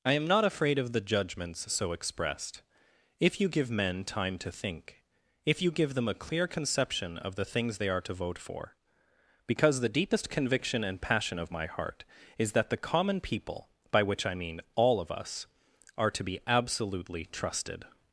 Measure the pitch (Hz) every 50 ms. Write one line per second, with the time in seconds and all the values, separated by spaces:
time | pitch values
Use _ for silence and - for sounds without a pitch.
0 | _ 127 139 151 151 165 190 220 220 190 - - 156 143 143 139 127 117 117 113
1 | 101 98 110 101 98 90 - - 87 85 85 - - - - - 107 87 85 -
2 | - - - - 85 76 69 - - - - - _ _ _ _ _ _ _ _
3 | _ _ _ _ 165 175 - - 202 185 156 156 135 120 117 104 98 92 90 92
4 | 95 - - 107 92 92 92 87 - 92 - - - 101 85 73 - - - _
5 | _ _ _ _ _ _ _ _ _ 151 151 - 180 175 151 175 160 139 131 131
6 | 120 110 95 - - - 160 165 180 175 - 170 147 - - - 131 - - -
7 | 98 85 85 - - 98 95 - 98 - - 120 117 117 107 - 104 95 92 92
8 | - - 92 90 90 87 87 - - - - - - - _ _ _ _ _ _
9 | _ _ _ _ _ _ _ _ _ - 117 - 156 151 143 131 120 110 101 147
10 | 190 - 226 214 - - - 160 139 120 131 123 - - - 117 107 95 95 92
11 | - - 117 110 - - - 87 85 - 90 80 80 78 - - 82 82 - _
12 | - _ - - - - - - 113 104 - 120 107 - 110 - - - - 165
13 | 185 202 196 185 - - 117 101 - - - - - _ _ _ _ _ - 104
14 | 104 98 101 - - 101 90 90 87 82 80 82 - _ _ - 117 127 123 98
15 | 82 - 85 87 - - - - - _ _ _ _ _ _ _ _ - _ -
16 | 113 107 - - 101 98 92 - _ - 120 123 123 123 - - 113 98 98 92
17 | 87 - 85 85 82 - - - - 85 - - - - 85 87 - - _ _
18 | _ _